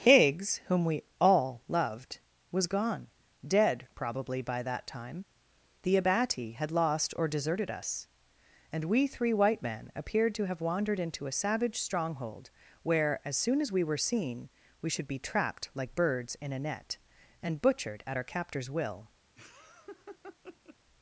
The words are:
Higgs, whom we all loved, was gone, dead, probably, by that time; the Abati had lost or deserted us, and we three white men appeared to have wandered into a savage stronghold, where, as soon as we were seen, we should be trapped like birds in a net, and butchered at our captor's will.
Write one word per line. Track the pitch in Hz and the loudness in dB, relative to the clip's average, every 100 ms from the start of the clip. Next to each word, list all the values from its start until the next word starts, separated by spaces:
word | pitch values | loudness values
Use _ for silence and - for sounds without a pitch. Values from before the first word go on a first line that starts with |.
Higgs, | 233 269 147 165 196 - | 10 10 10 2 -6 -8
whom | - 180 | 0 0
we | 165 156 _ _ | 2 -2 _ _
all | 185 180 131 117 - | 6 6 2 -6 -2
loved, | 165 127 110 127 - _ _ _ | 0 0 -4 -12 -16 _ _ _
was | 185 175 | -4 0
gone, | 196 226 151 123 _ _ _ | -2 -2 -4 -8 _ _ _
dead, | 143 196 208 123 127 | 2 4 4 2 -6
probably, | - 123 123 135 131 | -6 -4 -4 -4 -4
by | 127 123 | -2 -4
that | 123 123 - | -2 -4 -6
time; | 123 120 156 - _ _ _ _ _ | -12 -10 -10 -12 _ _ _ _ _
the | 180 190 | 2 2
Abati | 185 196 247 - 113 | 4 2 0 -4 -8
had | 117 151 | -6 -2
lost | 165 160 156 - - | 2 2 0 -2 -2
or | 160 | -2
deserted | 151 139 190 208 | 0 -2 -2 -4
us, | 98 - - - _ _ _ _ - _ | -6 -8 -10 -12 _ _ _ _ -20 _
and | 160 | -4
we | 160 233 277 | 0 2 2
three | - 240 | 0 0
white | 214 202 226 | 4 4 4
men | 120 110 120 - | -4 -6 -10 -10
appeared | - 214 226 | -2 0 2
to | 214 | 0
have | 190 170 | -4 -2
wandered | 165 180 208 196 | -2 -2 -2 -2
into | 165 - 156 | -2 -4 -6
a | |
savage | - 202 220 233 - | -4 -2 0 -2 -4
stronghold, | - 180 165 135 117 101 - _ - - | -4 -2 -2 -4 -8 -10 -18 _ -20 -8
where, | 160 165 151 143 | 0 2 2 0
as | - | -2
soon | 139 233 277 | -2 0 0
as | 277 | 2
we | 190 | 0
were | 160 147 | 2 0
seen, | - 240 147 120 131 _ _ _ | 0 0 -2 -6 -12 _ _ _
we | 165 | -4
should | - 143 | -4 -4
be | 135 | -6
trapped | - 214 131 - - | -2 -2 -2 -4 -10
like | 139 131 - | -6 -4 0
birds | 170 127 120 - | 0 0 -4 -10
in | 143 | -6
a | 135 | -4
net, | 151 107 - - _ - - _ | -4 -6 -10 -14 _ -20 -20 _
and | 175 156 | -6 2
butchered | 262 262 113 107 - | 2 0 -6 -8 -6
at | |
our | 131 123 | -6 -4
captor's | 175 170 143 127 | -6 -4 -6 -4
will. | 151 123 95 110 _ _ - - - - - - 359 - 370 381 - 359 - - - _ _ | -4 -4 -6 -16 _ _ -20 -20 -20 -20 -20 -20 -18 -18 -16 -18 -18 -20 -20 -20 -20 _ _